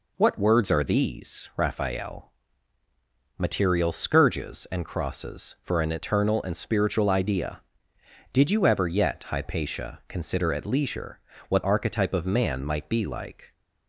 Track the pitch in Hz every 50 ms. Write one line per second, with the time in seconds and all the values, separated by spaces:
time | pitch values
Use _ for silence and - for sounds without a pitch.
0 | _ _ _ - 196 226 - - 101 107 110 120 107 - 87 76 73 71 95 135
1 | 143 82 60 - - - - - - - _ - 85 - - - - - 123 117
2 | 110 - - - - _ _ _ _ _ _ _ _ _ _ _ _ _ _ _
3 | _ _ _ _ _ _ _ - 90 85 - - 101 92 90 85 85 85 - -
4 | - - - 160 151 127 - 76 55 50 - - - - 95 87 85 - - 90
5 | 76 69 - - - 57 50 - - - - _ - - 92 85 80 80 80 82
6 | - - 107 104 104 107 107 110 - 87 85 - - - 113 104 104 104 - 110
7 | 104 101 95 95 95 101 101 90 73 - - - _ _ _ _ _ _ _ _
8 | _ _ - - _ _ - 131 143 147 202 220 196 131 107 - 92 85 85 101
9 | 98 73 - - - - - 71 67 - - 85 78 71 - - 62 57 - -
10 | _ _ - 90 80 - - 87 87 85 71 73 - 101 120 147 147 - - -
11 | - - - _ _ _ - - - _ 95 95 - 98 104 104 - - - 110
12 | 101 87 - 87 80 92 98 120 117 80 65 65 69 73 76 76 - _ 110 117
13 | 101 78 60 53 50 - - - - - _ _ _ _ _ _ _